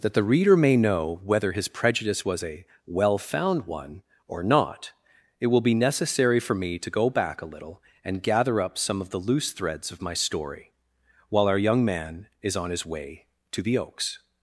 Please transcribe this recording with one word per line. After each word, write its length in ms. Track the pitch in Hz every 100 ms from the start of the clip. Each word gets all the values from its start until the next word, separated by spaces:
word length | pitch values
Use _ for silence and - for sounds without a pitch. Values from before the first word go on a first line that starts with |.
That 120 | 107
the 100 | -
reader 340 | 104 143 196 180
may 200 | 143 127
know 440 | 110 90 80 85
whether 280 | 95 104 101
his 160 | 98 92
prejudice 600 | - - 117 107 98
was 180 | 101 85
a 220 | 85 78 - _ -
well 320 | 87 104 101
found 480 | - 147 185 175 98
one 360 | 78 69 85 _ _ -
or 160 | 87
not 500 | 92 147 110 - - _ _ _ _ _
it 60 | 120
will 140 | 120
be 140 | 117
necessary 640 | 113 127 - 165 - 123 120
for 160 | -
me 240 | 98 90 87
to 120 | -
go 180 | 107 120
back 320 | 131 87 78
a 40 |
little 360 | 80 76 76 85 _ _
and 200 | 95 95
gather 380 | 110 107 123 110
up 160 | 92 -
some 240 | - 98
of 100 | 90
the 80 | 92
loose 340 | 98 143 -
threads 380 | - 87 76 -
of 100 | 92
my 120 | 92
story, 600 | 82 - 85 73 73 - _ _ _ _ _ _
while 180 | 104 101
our 120 | 98
young 260 | 104 120
man 420 | 117 87 80 85 104 _
is 160 | 104 95
on 140 | 87
his 140 | 87
way 420 | 82 80 71 80 _ _ _
to 100 | -
The 160 | 101 123
Oaks. 400 | 80 - - - _ _